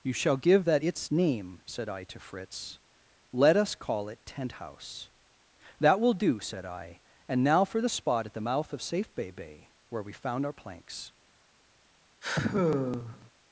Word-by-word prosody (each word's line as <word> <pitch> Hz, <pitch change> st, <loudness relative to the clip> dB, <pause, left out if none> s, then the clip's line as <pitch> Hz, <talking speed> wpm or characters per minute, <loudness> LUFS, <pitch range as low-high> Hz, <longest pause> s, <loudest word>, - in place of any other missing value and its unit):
You 130 Hz, -, -2 dB
shall 135 Hz, +3 st, +2 dB
give 180 Hz, +7 st, +6 dB
that 155 Hz, -2 st, +3 dB
its 170 Hz, +3 st, -2 dB
name," 120 Hz, -, 0 dB
said -, -, -7 dB
I -, -, -7 dB
to -, -, -15 dB
Fritz. -, -, -11 dB, 0.5 s
"Let 145 Hz, +7 st, +7 dB
us 210 Hz, 0 st, +3 dB
call 105 Hz, -1 st, -4 dB
it 110 Hz, +1 st, -14 dB
Tent 130 Hz, -3 st, -8 dB
House." -, -, -12 dB, 0.7 s
"That 155 Hz, +5 st, +7 dB
will 240 Hz, +2 st, +4 dB
do," 180 Hz, -, +2 dB
said 95 Hz, -2 st, -7 dB
I. 90 Hz, -1 st, -12 dB, 0.3 s
"And 125 Hz, -1 st, +1 dB
now 155 Hz, +7 st, +6 dB
for 225 Hz, +4 st, -2 dB
the 245 Hz, -, +1 dB
spot 120 Hz, -, 0 dB
at 105 Hz, -, -14 dB
the 110 Hz, -, -7 dB
mouth 130 Hz, +8 st, -2 dB
of 145 Hz, -, -7 dB
Safe 185 Hz, -, -3 dB
Bay 95 Hz, -, -6 dB
Bay, 75 Hz, -4 st, -16 dB, 0.2 s
where 115 Hz, -2 st, -6 dB
we 100 Hz, 0 st, -13 dB
found 130 Hz, +6 st, -4 dB
our 145 Hz, -, -4 dB
planks?" 95 Hz, -, -13 dB
135 Hz, 170 wpm, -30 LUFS, 105-170 Hz, 0.7 s, Let